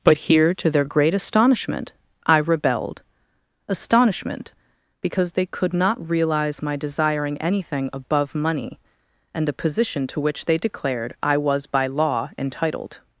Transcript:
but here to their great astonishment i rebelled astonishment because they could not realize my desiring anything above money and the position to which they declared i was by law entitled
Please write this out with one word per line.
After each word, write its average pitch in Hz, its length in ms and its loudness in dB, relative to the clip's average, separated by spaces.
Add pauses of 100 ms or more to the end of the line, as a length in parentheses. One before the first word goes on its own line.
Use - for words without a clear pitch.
but 156 140 6
here 160 380 4
to - 160 0
their 143 140 2
great 147 280 2
astonishment - 800 0 (320)
i 160 120 6
rebelled 147 640 0 (640)
astonishment - 880 0 (480)
because 180 320 -2
they 190 120 0
could - 280 -4
not 180 360 0
realize 156 520 0
my 147 140 -2
desiring 147 640 0
anything 160 520 -2
above 143 420 -2
money 151 460 -4 (540)
and 160 140 -2
the 147 60 -2
position 151 540 -2
to - 120 -6
which 147 260 -4
they 160 120 2
declared 127 640 -4
i 143 160 2
was 143 280 0
by 135 220 0
law 135 500 0
entitled 139 640 -4 (180)